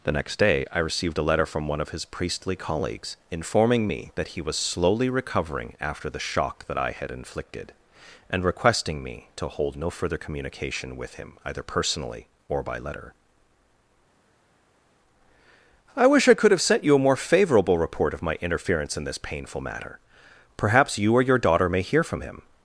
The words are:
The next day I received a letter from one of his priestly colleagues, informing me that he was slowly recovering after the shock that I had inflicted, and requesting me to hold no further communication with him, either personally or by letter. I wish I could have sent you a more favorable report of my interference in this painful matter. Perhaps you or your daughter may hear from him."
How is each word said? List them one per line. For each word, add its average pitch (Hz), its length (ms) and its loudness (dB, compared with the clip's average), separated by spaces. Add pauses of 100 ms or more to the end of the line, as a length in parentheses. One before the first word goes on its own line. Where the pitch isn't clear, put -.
The - 80 0
next - 280 -4
day 87 320 4
I - 80 -2
received 80 400 -2
a 78 40 0
letter 78 220 2
from 76 220 -6
one 76 120 -4
of 76 100 -6
his - 160 -10
priestly - 500 -6
colleagues, - 640 -6 (120)
informing 110 580 2
me 73 300 -4
that 80 140 -4
he - 120 -10
was 76 140 -4
slowly 107 540 2
recovering 76 680 -4
after 73 280 -6
the 73 120 -8
shock - 480 -4
that 69 100 -4
I 62 140 -2
had 62 200 -10
inflicted, 62 640 -12 (560)
and 92 120 0
requesting 90 640 2
me 60 320 -12
to 76 120 -6
hold 71 280 -2
no 80 140 -4
further 82 260 -4
communication 67 800 -8
with 62 200 -12
him, - 180 -14 (100)
either 71 180 -8
personally 64 640 -6 (200)
or 69 140 -2
by 60 160 -6
letter. - 360 -12 (2750)
I 247 80 4
wish 277 240 6
I 233 40 10
could 208 180 6
have 175 100 4
sent 208 240 2
you 143 100 8
a 135 100 4
more 135 120 6
favorable 113 600 4
report 78 360 0
of 78 80 -10
my 80 180 -2
interference 82 560 -2
in 78 80 -6
this 67 140 -6
painful 69 440 -8
matter. 60 380 -10 (580)
Perhaps 120 400 4
you 107 160 4
or 127 80 6
your 127 160 4
daughter 90 300 4
may 92 140 2
hear 151 220 0
from - 180 -6
him." - 200 -12 (240)